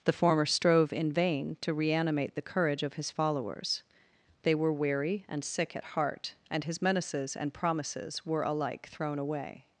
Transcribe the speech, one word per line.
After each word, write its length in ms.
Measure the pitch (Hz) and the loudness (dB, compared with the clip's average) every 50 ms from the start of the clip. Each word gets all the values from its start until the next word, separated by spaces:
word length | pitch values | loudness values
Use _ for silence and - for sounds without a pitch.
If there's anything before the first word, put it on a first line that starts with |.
| _ | _
The 100 | - 156 | 0 2
former 340 | - 175 170 160 156 151 | 4 4 4 6 4 4
strove 440 | 147 - - - 175 165 165 160 147 | 2 0 4 4 6 6 6 4 4
in 220 | - 151 165 156 143 | 0 -2 -2 0 2
vain 440 | 170 175 185 156 139 147 156 160 _ | 2 2 2 0 0 -2 -6 -6 _
to 140 | - - 156 | -4 -2 -2
reanimate 580 | 151 156 156 156 160 165 160 151 147 139 - _ | 0 2 2 2 2 2 2 0 0 -2 -2 _
the 80 | 156 | -8
courage 400 | - - - 185 175 151 143 139 | -8 -4 0 2 2 2 2 0
of 140 | 151 143 - | -2 -4 -4
his 160 | - 151 - | -6 -8 -6
followers. 720 | - - 156 156 151 139 120 95 - - - - - - - _ _ _ _ _ _ _ _ _ _ _ | -2 0 0 2 0 0 -2 -4 -8 -6 -4 -4 -4 -4 -6 _ _ _ _ _ _ _ _ _ _ _
They 140 | - 160 160 | 2 2 4
were 180 | 151 160 160 156 | 4 4 2 2
weary 520 | 143 147 143 143 139 143 165 202 208 190 - | 2 2 2 2 0 0 0 -2 -4 -4 -6
and 140 | - 147 139 | -6 -6 -6
sick 320 | - - - 170 - - | -4 -2 -2 -2 -2 -4
at 80 | - - | -10 -10
heart, 500 | - - 160 151 - - - - - - _ _ _ | -4 0 0 0 0 -2 -6 -10 -12 -12 _ _ _
and 140 | - 156 - | -4 -2 -2
his 180 | 151 165 - | -4 -4 0
menaces 540 | 180 185 190 185 165 - - 143 135 135 - | 2 2 2 2 0 -2 -4 -4 -4 -4 -4
and 180 | - 147 143 - | -4 -4 -6 -4
promises 720 | - - 170 160 156 143 - - - - - - - - | -2 0 0 0 0 -4 -6 -8 -8 -8 -8 -10 -8 -4
were 160 | 170 160 156 | -2 -2 0
alike 460 | - - 151 151 147 127 - - - - | 0 0 0 0 -2 -2 -4 -8 -12 -18
thrown 300 | - - 160 147 147 143 | -8 -6 -4 -4 -2 -2
away. 460 | 143 143 151 143 135 - - - _ _ _ _ | -2 -2 -4 -4 -6 -8 -12 -16 _ _ _ _